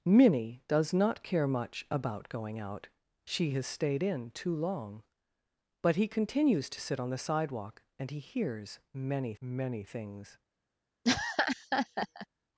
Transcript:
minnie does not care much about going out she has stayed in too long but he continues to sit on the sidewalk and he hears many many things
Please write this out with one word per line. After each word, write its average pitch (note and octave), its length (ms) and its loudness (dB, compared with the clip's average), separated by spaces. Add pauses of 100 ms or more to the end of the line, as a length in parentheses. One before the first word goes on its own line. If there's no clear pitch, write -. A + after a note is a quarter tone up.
minnie D#3+ 640 6
does D3+ 260 2
not G3 280 2
care D#3 260 0
much B2 440 -2
about B2 380 -4
going A2 280 -6
out G2+ 300 -8 (380)
she D#3+ 260 -2
has C3 160 -2
stayed C#3 340 0
in C#3 320 -2
too F3 220 -2
long C#3+ 480 -4 (800)
but E3 160 4
he G#3+ 100 2
continues A3 640 2
to - 120 -12
sit C#3 200 -2
on B2+ 80 -2
the B2+ 80 -2
sidewalk C#3 640 -2 (160)
and C3+ 120 -6
he D3 80 -8
hears B2 600 -4 (140)
many C3+ 480 -2
many B2+ 440 -4
things G2+ 540 -10 (2250)